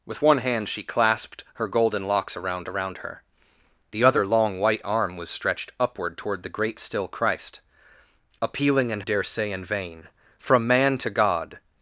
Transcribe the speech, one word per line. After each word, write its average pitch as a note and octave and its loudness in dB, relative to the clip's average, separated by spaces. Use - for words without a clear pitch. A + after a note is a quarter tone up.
With A2 -8
one D3 6
hand A2+ -2
she - -8
clasped - 0
her A2 -4
golden G#2 2
locks G2+ -2
around F2+ -6
around F#2+ -6
her; - -12
the A2 0
other B2+ 6
long G#2+ 2
white G#2+ 2
arm G2+ 0
was E2+ -8
stretched - -4
upward F2 -2
toward G2 -4
the F#2+ -10
great G#2+ -4
still G2+ -4
Christ - -2
appealing C3+ 2
and G#2+ -4
dare G2+ 0
say G#2 -2
in F#2 -6
vain? F2 -6
from A#2+ 4
man C3 4
to - -4
God. G2 0